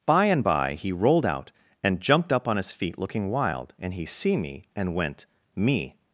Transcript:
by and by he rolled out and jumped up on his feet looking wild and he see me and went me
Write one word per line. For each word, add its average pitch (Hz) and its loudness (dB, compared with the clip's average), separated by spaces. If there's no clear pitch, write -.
by 175 4
and 175 2
by 71 2
he 95 -4
rolled 123 4
out 69 -4
and 95 2
jumped 151 2
up 123 0
on 110 0
his 98 -4
feet - -6
looking 98 -4
wild 95 -4
and 92 -6
he 87 -6
see 196 -2
me 73 -6
and 90 -4
went 80 -4
me 98 -2